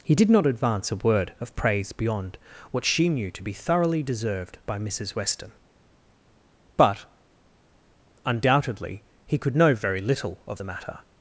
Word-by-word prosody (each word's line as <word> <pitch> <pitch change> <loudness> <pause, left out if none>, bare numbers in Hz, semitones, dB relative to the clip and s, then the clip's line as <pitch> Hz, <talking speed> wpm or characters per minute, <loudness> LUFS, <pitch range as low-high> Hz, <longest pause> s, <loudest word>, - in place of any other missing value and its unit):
He 155 - +4
did 220 +4 +5
not 215 -8 +7
advance 115 -6 0
a - - -1
word 105 -2 +1
of 120 0 -10
praise 100 -2 0
beyond 105 -5 -4 0.3
what - - -3
she 170 +2 +4
knew 115 - -2
to 95 - -13
be 105 0 -6
thoroughly 165 - +1
deserved 110 -9 -5
by 100 - -5
Missus 105 0 -5
Weston; - - -2 1.3
but, - - +4 1.1
undoubtedly 125 -5 +1 0.2
he 150 - 0
could 140 0 -2
know 160 -4 +7
very 95 -3 -2
little 135 +8 -2
of - - -9
the - - -10
matter. - - -10
115 Hz, 155 wpm, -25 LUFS, 100-145 Hz, 1.3 s, not